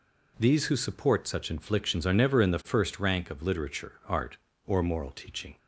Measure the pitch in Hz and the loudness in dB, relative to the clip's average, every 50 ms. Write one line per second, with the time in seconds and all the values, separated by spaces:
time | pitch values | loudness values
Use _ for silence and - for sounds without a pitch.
0 | _ _ _ _ _ _ _ - 110 123 147 151 143 - 147 120 - - - - | _ _ _ _ _ _ _ 2 4 4 4 4 2 0 -2 -2 -2 -6 -8 -2
1 | - 139 113 95 - - - 85 - - 85 80 - - 104 101 - - - 90 | 2 2 2 2 0 -4 -6 -6 -4 -4 -8 -8 -2 -2 -2 -2 0 -2 -4 0
2 | 82 92 92 101 127 135 135 123 104 92 87 85 - - - 117 95 - - - | 0 2 4 4 4 4 4 4 4 4 2 0 -2 0 0 0 0 0 -4 -2
3 | 101 95 92 90 87 - 76 71 80 92 92 85 76 69 - - - - - _ | -2 0 0 0 -4 -8 -12 -6 -2 -2 -2 -2 -4 -6 -8 -10 -12 -12 -18 _
4 | _ - 92 78 62 - - _ _ _ _ _ _ - 98 92 87 87 82 82 | _ -4 -4 -4 -4 -6 -12 _ _ _ _ _ _ -2 0 0 2 0 -2 -2
5 | 71 67 - - - - - - - 76 - _ _ | -4 -8 -12 -14 -16 -12 -12 -12 -12 -12 -16 _ _